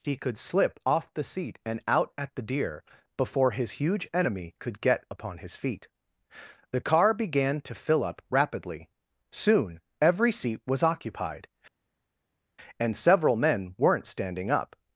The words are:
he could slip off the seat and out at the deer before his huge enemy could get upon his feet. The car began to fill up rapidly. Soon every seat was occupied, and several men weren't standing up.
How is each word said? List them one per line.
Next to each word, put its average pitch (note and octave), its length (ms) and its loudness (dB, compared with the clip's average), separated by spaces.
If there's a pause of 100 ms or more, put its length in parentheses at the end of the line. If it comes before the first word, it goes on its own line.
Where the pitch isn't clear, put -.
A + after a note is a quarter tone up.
he C#3 140 -4
could A#2+ 200 -4
slip - 480 -2
off D3 280 0
the D3+ 100 -6
seat C#3+ 420 -6
and A2+ 220 -4
out C3 300 2
at C#3 180 -10
the B2 60 -4
deer G#2+ 420 -6 (340)
before C3 340 2
his A2+ 200 -4
huge F3+ 420 -2
enemy G#2 460 -2
could A2 220 -8
get - 300 2
upon F#2 260 -10
his - 200 -12
feet. B2 320 -6 (840)
The B2 100 -2
car F#3 320 4
began D3 480 0
to - 140 -10
fill D#3 280 0
up F2 260 -6
rapidly. F#2 600 -2 (420)
Soon A2+ 480 2 (220)
every F3+ 300 4
seat A2+ 340 -4
was C3+ 180 0
occupied, G2 640 -4 (1300)
and A2+ 160 0
several E3 400 4
men G#2+ 420 0
weren't D3 280 2
standing F#2 440 -6
up. B2+ 260 -2 (200)